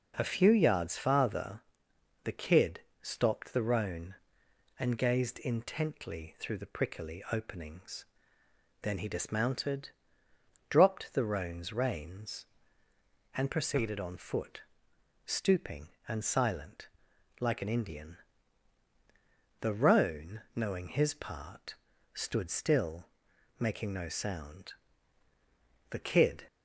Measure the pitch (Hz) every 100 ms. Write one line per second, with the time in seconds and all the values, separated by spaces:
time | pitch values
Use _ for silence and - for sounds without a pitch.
0 | _ - 113 - 190 226 143 92 85 -
1 | 131 139 123 98 - 104 _ _ _ _
2 | _ _ - - - 165 90 85 _ _
3 | - - 113 107 - 127 113 120 101 85
4 | 90 95 _ _ _ _ _ - 123 117
5 | 123 123 123 - 135 117 - - 156 -
6 | - 85 80 - - 104 - - 131 -
7 | 120 98 - 110 - 87 78 85 - -
8 | - _ _ _ _ _ _ _ 107 98
9 | 98 90 - 107 120 127 - 139 - _
10 | _ _ _ _ _ _ _ 147 190 -
11 | - - 107 101 87 85 85 107 127 85
12 | 76 95 107 - - _ _ _ _ _
13 | _ _ _ - 135 156 - 139 113 101
14 | 90 90 - 110 - - - _ _ _
15 | _ _ - - - 190 - 73 76 _
16 | - 110 - - 120 85 73 - - _
17 | _ _ _ _ 120 113 101 120 95 76
18 | 78 85 _ _ _ _ _ _ _ _
19 | _ _ _ _ _ _ 113 104 143 220
20 | 101 76 82 110 - - 107 92 90 -
21 | 151 - - 73 76 - - - _ _
22 | _ - - 113 87 - - 143 82 85
23 | - _ _ _ _ _ 117 - 107 95
24 | 82 - 107 87 73 82 - - _ _
25 | _ _ _ _ _ _ _ _ _ -
26 | - 175 110 - - _